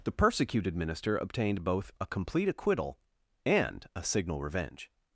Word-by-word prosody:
The -, -, -1 dB
persecuted 115 Hz, -, +3 dB
minister 85 Hz, +5 st, -1 dB
obtained 105 Hz, -5 st, -1 dB
both 95 Hz, +2 st, 0 dB
a 95 Hz, -, -2 dB
complete 160 Hz, -, 0 dB
acquittal, 195 Hz, +1 st, 0 dB, 0.5 s
and -, -, +3 dB
a -, -, -7 dB
signal 85 Hz, -8 st, 0 dB
revenge. 75 Hz, +1 st, -5 dB
95 Hz, 140 wpm, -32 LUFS, 85-120 Hz, 0.5 s, persecuted